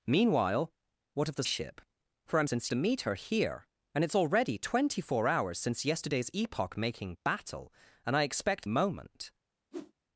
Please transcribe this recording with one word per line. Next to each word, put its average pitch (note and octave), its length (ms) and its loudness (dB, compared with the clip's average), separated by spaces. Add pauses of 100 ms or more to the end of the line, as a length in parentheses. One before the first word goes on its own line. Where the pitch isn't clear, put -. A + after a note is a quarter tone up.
Meanwhile, C#3 600 4 (440)
what D3 160 0
of C#3+ 60 -10
the C#3 80 -2
ship, - 360 -4 (460)
for D#3+ 140 2
I'm D3 80 2
since A#2+ 260 -2
to A#2+ 60 0
meet G#3+ 260 0
her G2+ 120 0
here, A2 500 -2 (300)
and D3 80 2
it's E3 120 -2
already F3+ 440 2
twenty C#4 420 0
four A#2+ 260 0
hours A#2+ 320 0
since - 260 -2
yesterday's C#3+ 480 0
epoch F#3+ 440 -2
making G#2 480 -4
battle D#2 480 -6 (320)
and B2+ 120 2
I D3+ 60 4
expect F#3+ 440 -2
moment. A#2 640 -2 (840)